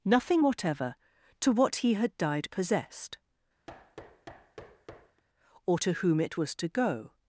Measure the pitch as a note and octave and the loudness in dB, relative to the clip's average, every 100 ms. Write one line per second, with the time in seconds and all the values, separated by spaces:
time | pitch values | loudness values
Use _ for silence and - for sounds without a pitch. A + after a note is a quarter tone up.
0 | F#3+ B3 - E4+ C#4+ - E3+ D3 B2+ - | 4 2 4 4 4 2 -2 -2 -6 -8
1 | _ _ _ _ C4+ A3+ B3+ - A#3+ G3+ | _ _ _ _ 2 4 2 2 0 2
2 | A#3 - D#3+ D3 - - F#3 G3 - - | -2 -2 -2 -2 -4 -6 -2 -2 -2 -16
3 | - - _ _ _ _ - - _ - | -16 -18 _ _ _ _ -20 -20 _ -20
4 | - _ - - _ - - _ - - | -20 _ -20 -20 _ -20 -20 _ -20 -20
5 | _ _ _ _ _ _ - F3 F#3+ E3+ | _ _ _ _ _ _ 0 0 0 0
6 | F3+ D#3 D#3+ - D3+ - E3 - A#3+ A#2+ | 2 2 0 -2 -4 -4 -4 0 -2 -2
7 | - _ | -8 _